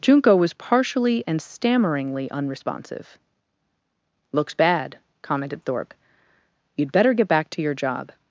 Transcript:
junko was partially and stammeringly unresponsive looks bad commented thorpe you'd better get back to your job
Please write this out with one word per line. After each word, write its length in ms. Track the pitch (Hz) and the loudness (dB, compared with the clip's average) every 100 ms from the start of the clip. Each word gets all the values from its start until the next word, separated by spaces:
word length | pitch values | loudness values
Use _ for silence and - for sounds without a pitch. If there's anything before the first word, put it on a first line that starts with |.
junko 340 | - 285 240 | 6 6 6
was 180 | 190 170 | 6 4
partially 680 | - - 247 262 262 240 233 - | -2 0 0 0 -2 0 -2 -2
and 120 | 160 | -4
stammeringly 920 | - - 240 247 190 143 135 135 135 | -4 -4 0 2 0 -2 -4 -6 -6
unresponsive 880 | 143 139 135 - 67 - - - - _ _ _ _ _ _ _ _ _ _ _ | -6 -6 -6 -8 -8 -12 -14 -14 -20 _ _ _ _ _ _ _ _ _ _ _
looks 240 | 143 147 | -2 -2
bad 420 | - 165 170 135 - _ _ | 2 2 2 -4 -14 _ _
commented 420 | - 139 139 - | -6 -4 -4 -8
thorpe 300 | - 123 - - _ _ _ _ _ _ _ | -6 -6 -6 -16 _ _ _ _ _ _ _
you'd 160 | - 143 | -6 0
better 220 | 175 247 | 2 2
get 140 | 233 202 | 2 2
back 240 | 156 160 | 0 0
to 100 | - | -6
your 140 | 151 | -4
job 360 | 139 135 127 127 _ _ | -4 -4 -6 -10 _ _